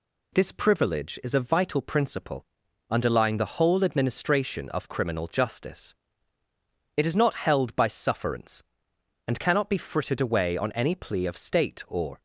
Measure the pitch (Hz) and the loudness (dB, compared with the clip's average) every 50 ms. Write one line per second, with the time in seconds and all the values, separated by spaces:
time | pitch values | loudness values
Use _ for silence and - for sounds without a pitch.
0 | _ _ _ _ _ _ _ 185 190 - - - - 214 202 - 123 101 82 76 | _ _ _ _ _ _ _ 2 2 2 -2 0 2 2 4 4 2 0 0 -2
1 | 71 - - - - 123 131 135 127 - 160 175 185 - - 143 - - - 147 | -4 -6 -10 -8 -4 0 0 0 2 2 2 2 2 0 -2 -4 -4 0 0 0
2 | 143 135 - - _ - 69 67 _ _ _ _ _ _ _ _ _ _ 110 120 | 0 0 -4 -6 _ -8 -10 -10 _ _ _ _ _ _ _ _ _ _ 0 2
3 | 117 120 117 113 110 110 110 104 107 - - - 165 170 180 190 190 170 - 147 | 2 4 4 4 4 2 2 -2 -2 -4 0 2 2 4 4 2 2 2 2 2
4 | 135 127 - - - - 147 139 131 - - - 69 - - 90 - - - - | 0 2 0 -2 0 0 0 0 0 -2 -6 -6 -8 -4 -6 -6 -6 -4 -4 -2
5 | 101 85 80 80 82 85 - - 127 120 - - - 67 - - - - - _ | -2 -2 -2 -4 -6 -2 0 0 0 0 -2 -10 -12 -12 -12 -12 -14 -14 -16 _
6 | _ _ _ _ _ _ _ _ _ _ _ _ _ _ _ _ _ _ _ - | _ _ _ _ _ _ _ _ _ _ _ _ _ _ _ _ _ _ _ 0
7 | 151 165 160 196 233 214 - - - 156 151 135 131 113 - - 117 110 - - | 0 2 4 4 4 2 2 0 2 2 4 4 2 0 2 2 2 2 2 0
8 | - 135 123 - - 82 69 58 - - - - _ _ _ _ _ _ _ _ | -2 -2 -2 -2 -4 -4 -4 -6 -8 -10 -12 -12 _ _ _ _ _ _ _ _
9 | _ _ _ _ _ - 120 - - 180 175 202 208 - 202 180 - - - 156 | _ _ _ _ _ -4 -4 -2 0 2 2 2 2 0 -2 -2 -2 -2 -2 -2
10 | - - 139 123 135 113 113 104 92 87 87 - 90 107 - 117 123 151 180 - | 0 0 -2 -2 0 2 2 2 2 2 0 -2 -2 -2 -2 0 0 0 -2 -4
11 | - - 107 92 90 87 87 - - - - 170 147 - - - - _ - 90 | -6 -4 -2 0 0 0 -2 -4 -4 0 0 0 0 0 -4 -12 -12 _ -4 -2
12 | 80 71 69 - | -2 -4 -6 -10